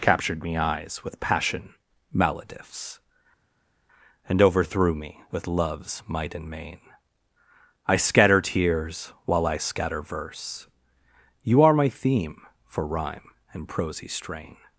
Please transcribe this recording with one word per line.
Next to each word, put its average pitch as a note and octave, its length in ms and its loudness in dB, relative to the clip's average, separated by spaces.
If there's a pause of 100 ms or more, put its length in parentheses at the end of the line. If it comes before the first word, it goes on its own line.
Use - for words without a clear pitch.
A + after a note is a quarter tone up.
Captured E2 420 2
me E2 140 -4
eyes D#2 460 -4
with - 160 -10
passion - 560 -4 (380)
maladifs, - 840 -4 (1300)
And F#2+ 140 2
overthrew F2+ 540 4
me D2+ 260 -12 (100)
with E2+ 160 -6
Love's D#2+ 600 -4
might D#2 280 -6
and D#2+ 140 -12
main: D#2 300 -14 (1080)
I F#2+ 100 4
scatter G2 440 6
tears E2 720 -2 (140)
while E2+ 220 2
I D#2 100 -2
scatter D#2+ 440 -6
verse; - 680 -12 (760)
You A#2 180 6
are D#3 120 8
my C#3+ 160 4
theme G#2+ 540 -2 (240)
for D#2 200 -4
rhyme D#2 460 -6 (200)
and D#2 140 -10
prosy D#2+ 400 -6
strain. D2 480 -12 (240)